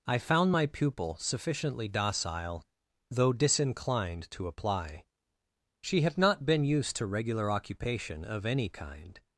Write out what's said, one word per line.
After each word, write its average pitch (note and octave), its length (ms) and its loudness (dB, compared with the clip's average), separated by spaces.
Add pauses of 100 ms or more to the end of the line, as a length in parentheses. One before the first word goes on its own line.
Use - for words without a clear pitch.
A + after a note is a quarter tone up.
I B2 100 2
found E3+ 340 4
my E3 160 4
pupil A2 520 -2
sufficiently B2+ 720 -4
docile, E2+ 760 -2 (460)
though B2+ 240 4
disinclined A#2 960 0
to F#2 160 -6
apply: E2+ 580 -4 (760)
she F3 220 2
had E3 140 0
not F#3+ 280 2
been D3+ 180 4
used C#3+ 340 2
to A2 100 -2
regular A2 440 0
occupation G2+ 720 -4
of G#2 220 -6
any A#2 240 0
kind. D2+ 500 -12 (180)